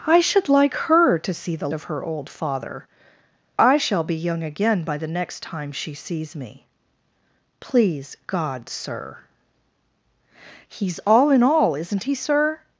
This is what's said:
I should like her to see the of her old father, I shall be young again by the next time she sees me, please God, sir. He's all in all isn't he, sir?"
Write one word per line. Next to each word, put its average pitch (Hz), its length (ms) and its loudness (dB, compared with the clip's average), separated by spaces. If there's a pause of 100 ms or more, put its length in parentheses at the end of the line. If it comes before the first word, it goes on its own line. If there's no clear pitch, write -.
I 330 120 6
should 392 300 2
like 277 240 4
her 311 460 4
to 180 140 -4
see 170 220 -4
the 156 160 -6
of 151 120 -6
her 147 180 -6
old 156 260 -6
father, 131 580 -6 (720)
I 269 200 6
shall 208 260 0
be 165 120 -2
young 165 280 -2
again 180 400 0
by 156 140 -4
the 156 100 -6
next 170 340 -6
time 147 300 -10
she 147 220 -8
sees 160 420 -8
me, 139 300 -12 (960)
please 170 580 0 (100)
God, 143 420 -6
sir. - 480 -10 (1500)
He's 185 380 -4
all 240 240 6
in 262 140 6
all 254 320 4
isn't 180 300 -4
he, 277 100 -2
sir?" 302 460 0 (180)